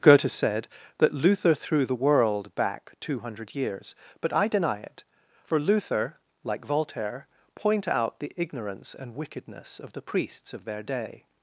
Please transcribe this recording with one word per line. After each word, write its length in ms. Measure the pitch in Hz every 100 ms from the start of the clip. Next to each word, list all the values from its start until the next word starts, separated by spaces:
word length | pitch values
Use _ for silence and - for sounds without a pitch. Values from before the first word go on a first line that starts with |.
Goethe 300 | 135 143 131
said 360 | - 117 107 - - - -
that 160 | 156
Luther 400 | 143 160 202 175
threw 320 | 151 - 151
the 100 | 131
world 580 | 120 135 147 110 104 98
back 360 | - 107 104 - -
two 200 | - 131
hundred 340 | 117 107 113
years, 400 | 143 123 98 - - - _
but 140 | 160
I 140 | 156 214
deny 320 | 208 156 104
it; 240 | 107 - _ _ _ _
for 140 | _ 156
Luther, 560 | 151 214 - 110 123 - _ _
like 200 | 123 107
Voltaire, 640 | 110 147 151 127 104 123 - _ _
point 340 | - 208 214 -
out 320 | - 117 _
the 120 | 147 -
ignorance 580 | 175 131 104 98 135 -
and 200 | 127 117
wickedness 640 | 156 131 123 104 - -
of 120 | 113
the 80 | 135
priests 520 | - 196 120 - -
of 120 | 113
their 180 | 104 107
day. 420 | 101 131 110 - _ _